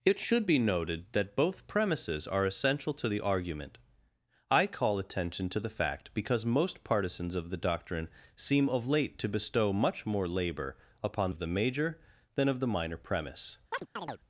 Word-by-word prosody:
It 195 +1 +6
should 235 -3 +2
be 160 -4 +7
noted 85 -7 +1
that 100 -2 0
both 165 +7 +1
premises 165 - +1
are 95 0 +2
essential 135 +10 +2
to 145 -5 -2
the 105 -1 0
argument; 90 -8 -2 0.7
I - - +7
call 105 -1 0
attention 90 -1 -3
to - - -1
the - - -6
fact - - -1
because 115 +2 +1
most 175 +5 0
partisans 90 -4 0
of 85 -2 -4
the 90 - -4
doctrine 85 -1 -2 0.3
seem 140 0 +3
of 125 -1 0
late 150 0 +2
to 110 - 0
bestow 105 0 +1
much 100 - +1
more 100 -3 0
labor 85 -6 -3 0.3
upon 105 -3 0
of 90 - -5
the 85 - -4
major 135 - 0 0.3
than 140 -1 +3
of 135 -2 +1
the 130 - 0
minor 85 -7 -1
premise. 85 - -4
105 Hz, 170 wpm, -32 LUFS, 90-135 Hz, 0.7 s, be